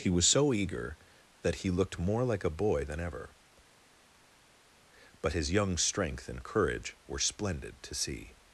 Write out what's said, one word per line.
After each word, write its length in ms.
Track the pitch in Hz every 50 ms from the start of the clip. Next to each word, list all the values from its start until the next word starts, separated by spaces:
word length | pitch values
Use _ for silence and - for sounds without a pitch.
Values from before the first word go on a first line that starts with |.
He 80 | - 101
was 180 | 87 90 90
so 280 | - - 131 147 147 123
eager 420 | 101 98 87 - 60 58 60 78 - - - - - - - - -
that 140 | - 87 85
he 140 | - - 95
looked 280 | 90 87 92 - - -
more 260 | 85 95 104 117 127
like 220 | 123 110 92 -
a 40 | 87
boy 360 | 76 78 101 107 87 71 69
than 160 | 73 76 78
ever. 320 | 87 87 - - - - - _ - - - - _ - - - - - - _ - _ _ - - - - - - _ - - _ - - - - - - - - - - -
But 120 | - 80
his 200 | 80 85 78 73
young 280 | 90 104 104 98 90 80
strength 500 | - - - 104 95 76 64 64 - -
and 140 | 62 62
courage 560 | - - - 110 92 67 58 57 - - - - -
were 120 | - 67 71
splendid 640 | - - - - 104 98 85 67 58 55 60 - -
to 100 | - -
see. 420 | - - - 69 55 50 - - - - -